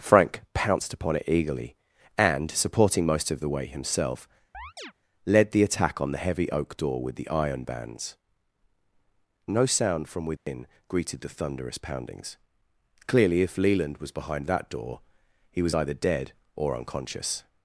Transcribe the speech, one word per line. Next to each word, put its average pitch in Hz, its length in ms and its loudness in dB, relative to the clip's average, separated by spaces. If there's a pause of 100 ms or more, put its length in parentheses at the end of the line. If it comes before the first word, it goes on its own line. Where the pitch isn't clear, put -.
Frank - 400 6 (140)
pounced - 380 0
upon 82 220 -2
it 76 120 -2
eagerly, 76 480 0 (420)
and, 80 320 2
supporting - 560 2
most 78 240 0
of 76 100 -2
the 76 80 -4
way 69 200 -2
himself, 67 600 -4 (960)
led 104 260 6
the 104 120 4
attack - 380 0
on 69 120 -2
the 69 40 -4
heavy 87 340 -2
oak 73 260 -4
door 65 260 -4
with 62 140 -8
the 62 120 -10
iron 71 360 -2
bands. 58 500 -10 (1300)
No 113 160 4
sound 87 420 0
from 85 180 -8
within 71 400 -8 (220)
greeted 82 340 -4
the - 80 -10
thunderous 65 480 -6
poundings. 62 600 -10 (680)
Clearly, 92 340 6
if 92 160 0
Leland 95 400 2
was 73 140 -10
behind 73 340 -6
that 90 240 -2
door, 60 320 -8 (480)
he 90 140 -2
was 82 120 2
either 73 200 0
dead 71 400 -2 (240)
or 71 200 -2
unconscious. - 680 -8 (200)